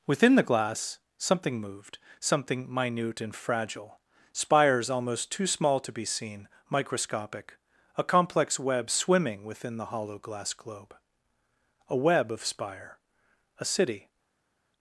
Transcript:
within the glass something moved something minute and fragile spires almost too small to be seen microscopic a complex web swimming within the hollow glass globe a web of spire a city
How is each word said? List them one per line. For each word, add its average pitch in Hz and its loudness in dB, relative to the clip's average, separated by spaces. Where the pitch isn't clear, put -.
within 233 8
the 214 8
glass 110 0
something 160 0
moved 101 -14
something 131 -2
minute 120 -4
and 107 -8
fragile 110 -6
spires 135 4
almost 123 -4
too 196 -2
small 143 2
to 127 -10
be 113 -8
seen 104 -8
microscopic 120 -4
a 147 -2
complex 175 2
web 127 -2
swimming 135 2
within 113 -10
the 110 -6
hollow 104 -8
glass 101 -10
globe 101 -16
a - -2
web 135 4
of 110 -8
spire 98 -8
a - -6
city 127 -2